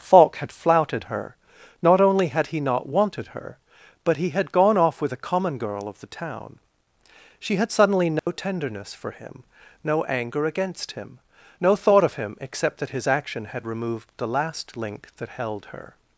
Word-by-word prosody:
Falk 180 Hz, -4 st, +8 dB
had -, -, -8 dB
flouted 160 Hz, -8 st, +2 dB
her; -, -, -7 dB, 0.4 s
not 180 Hz, +3 st, +6 dB
only 195 Hz, -2 st, +5 dB
had 155 Hz, 0 st, 0 dB
he 160 Hz, +1 st, -4 dB
not 130 Hz, -2 st, -2 dB
wanted 200 Hz, +6 st, 0 dB
her, -, -, -13 dB, 0.4 s
but 165 Hz, -3 st, +2 dB
he 180 Hz, +4 st, -1 dB
had 195 Hz, +2 st, -2 dB
gone 195 Hz, +4 st, +6 dB
off 165 Hz, -4 st, +3 dB
with 145 Hz, -4 st, -2 dB
a 125 Hz, -, -11 dB
common 180 Hz, -7 st, -1 dB
girl 105 Hz, -3 st, -6 dB
of 105 Hz, -, -12 dB
the -, -, -16 dB
town. -, -, -11 dB, 0.8 s
She 200 Hz, -2 st, -2 dB
had 225 Hz, +2 st, 0 dB
suddenly 195 Hz, -5 st, +5 dB
no 155 Hz, +2 st, -2 dB
tenderness 145 Hz, -, -6 dB
for -, -, -9 dB
him, -, -, -18 dB, 0.4 s
no 155 Hz, +2 st, 0 dB
anger 130 Hz, +3 st, -2 dB
against 180 Hz, +3 st, -4 dB
him, -, -, -14 dB, 0.4 s
no 190 Hz, +3 st, +5 dB
thought 200 Hz, 0 st, +6 dB
of -, -, 0 dB
him 105 Hz, -1 st, -7 dB
except 150 Hz, +3 st, -3 dB
that 145 Hz, -3 st, -6 dB
his 135 Hz, -1 st, -4 dB
action 130 Hz, -5 st, -1 dB
had 120 Hz, +1 st, -9 dB
removed 115 Hz, 0 st, -6 dB
the 120 Hz, -, -4 dB
last 145 Hz, +4 st, -4 dB
link 105 Hz, -2 st, -9 dB
that -, -, -10 dB
held 105 Hz, -4 st, -7 dB
her. -, -, -16 dB
155 Hz, 185 wpm, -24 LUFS, 120-185 Hz, 0.8 s, Falk